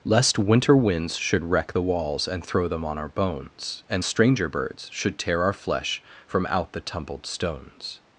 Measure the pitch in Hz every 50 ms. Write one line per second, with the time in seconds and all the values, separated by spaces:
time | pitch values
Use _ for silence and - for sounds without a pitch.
0 | _ - 107 117 131 - - - 101 98 110 123 - - 143 135 120 104 90 82
1 | 82 82 - - - - - 90 82 85 90 85 80 - - 92 90 92 90 85
2 | 80 76 73 69 - 87 92 90 85 - - 95 87 82 85 82 80 78 76 76
3 | 76 73 - - 98 92 80 67 67 67 _ - - - - - - - 107 92
4 | 87 - - - 110 127 135 107 87 71 67 73 64 - - - - - - -
5 | - 104 95 - - 90 85 85 87 98 101 - - 92 78 69 - - - -
6 | - - - - - _ - 95 90 - - 92 85 - - - - - - 92
7 | 78 73 71 69 - - - - 92 87 76 65 67 - - - - - - -
8 | _ _ _